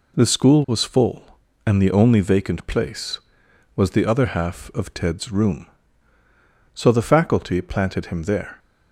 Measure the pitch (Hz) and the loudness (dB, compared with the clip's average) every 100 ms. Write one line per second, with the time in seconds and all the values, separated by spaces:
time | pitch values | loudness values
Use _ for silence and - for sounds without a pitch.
0 | _ - 117 - 127 151 139 110 - 131 | _ 0 0 4 4 4 2 -4 -2 0
1 | 110 - - _ _ _ - 98 95 101 | 0 -2 -20 _ _ _ 0 2 4 4
2 | 120 113 90 98 98 85 - 117 110 - | 4 4 2 0 0 -8 -4 -4 -4 -10
3 | - - _ _ _ _ _ - 95 110 | -12 -14 _ _ _ _ _ -2 0 2
4 | 101 113 120 90 85 - - - 98 - | 0 0 0 -2 -6 -8 -10 -8 -8 -6
5 | 87 82 - 98 107 76 - _ _ _ | -6 -4 -6 -2 -2 -2 -12 _ _ _
6 | _ _ _ _ _ _ _ - 123 117 | _ _ _ _ _ _ _ 0 2 2
7 | - 151 165 95 - 90 - - 95 - | 2 2 2 -2 -2 -6 -4 -4 -2 -4
8 | - 85 82 101 - - _ _ _ | -8 -8 -4 -4 -6 -18 _ _ _